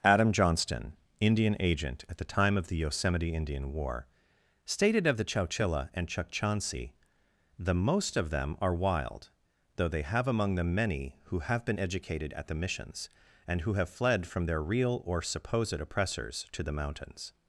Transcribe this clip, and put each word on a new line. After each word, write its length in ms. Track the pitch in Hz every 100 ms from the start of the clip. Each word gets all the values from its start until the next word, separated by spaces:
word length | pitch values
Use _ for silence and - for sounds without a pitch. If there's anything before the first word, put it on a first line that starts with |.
Adam 280 | 101 101 113
Johnston, 640 | 104 90 82 - 60 58 - _ _
Indian 360 | 107 113 110 101
agent 460 | 90 78 71 62 -
at 80 | 85
the 80 |
time 320 | - - 101 101
of 120 | 82
the 80 | 82
Yosemite 580 | 78 - 95 87 82
Indian 360 | 80 73 69 69
War, 360 | 76 69 60 - _ _ _ _ _
stated 400 | - - 208 220
of 120 | 165 113
the 80 |
Chowchilla 640 | 104 110 87 - 101 78 69
and 140 | - 85
Chukchansi, 840 | - 85 - 104 104 - - 60 _ _ _ _ _ _ -
"The 160 | 90
most 420 | 90 104 196 - -
of 140 | 82
them 260 | 73 69 -
are 140 | 95
wild, 560 | 85 95 85 57 50 - _ _ _ _
though 140 | - 85
they 120 | 78
have 260 | 73 117 127
among 280 | 110 101
them 180 | 90 85
many 460 | 92 113 71 67 -
who 140 | - 90
have 260 | 73 120
been 120 | - 104
educated 560 | 95 92 - 80 76
at 140 | - 73
the 80 |
missions, 540 | 80 90 - - - - - - -
and 160 | - 87
who 120 | 85
have 180 | 101 85
fled 340 | - 123 110
from 220 | 85 - 82
their 160 | 80
real 400 | 76 120 127 127
or 160 | - 87
supposed 580 | - - - 117 110 80
oppressors 680 | 78 - 95 - 55 - -
to 120 | -
the 80 | 78
mountains. 640 | 73 73 73 - - - _